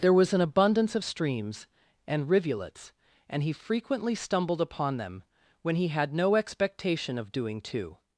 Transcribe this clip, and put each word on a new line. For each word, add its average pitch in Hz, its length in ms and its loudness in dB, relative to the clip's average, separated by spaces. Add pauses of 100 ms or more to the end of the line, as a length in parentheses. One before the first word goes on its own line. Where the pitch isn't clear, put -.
There 185 180 6
was 185 140 4
an 185 80 4
abundance 202 540 4
of 208 100 -4
streams 113 640 -6 (400)
and 151 220 -2
rivulets, 143 640 -2 (360)
and 147 140 -2
he 156 80 0
frequently 226 640 -2
stumbled 175 460 0
upon 143 340 -2
them, 95 300 -8 (360)
when 165 140 -2
he 175 140 0
had 147 240 -2
no 190 240 2
expectation 185 840 -2
of 104 140 -10
doing 110 280 -4
too. 90 360 -8 (200)